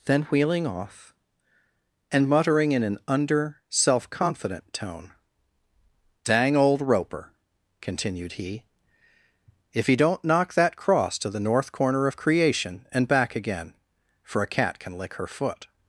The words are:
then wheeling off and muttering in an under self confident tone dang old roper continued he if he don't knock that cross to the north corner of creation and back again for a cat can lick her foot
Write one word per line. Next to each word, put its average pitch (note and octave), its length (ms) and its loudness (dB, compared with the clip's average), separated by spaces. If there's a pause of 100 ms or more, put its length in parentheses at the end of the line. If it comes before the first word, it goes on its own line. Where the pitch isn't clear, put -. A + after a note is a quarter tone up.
then C#3+ 180 2
wheeling D3+ 420 0
off G2 480 -10 (960)
and C#3 160 4
muttering D3+ 440 4
in B2+ 120 2
an G2+ 240 -2
under D3 640 0
self - 400 2
confident B2+ 640 -6
tone E2+ 400 -10 (1080)
dang B2 320 2
old C#3 260 4
roper G#2+ 520 -2 (480)
continued F2+ 520 -6
he G2+ 320 -10 (1080)
if A2+ 140 -2
he C3 100 4
don't D#3 280 2
knock E3 300 0
that E3+ 220 2
cross B2+ 440 0
to G#2+ 100 -6
the G#2 100 -6
north A2+ 320 0
corner C3+ 360 0
of C3+ 80 -4
creation D#3 760 -2
and B2+ 160 0
back C3 280 2
again F#2+ 380 -6 (500)
for - 180 -2
a G2+ 60 -2
cat - 320 -2
can F2+ 180 -12
lick F#2 160 -10
her F2+ 140 -8
foot - 400 -8 (200)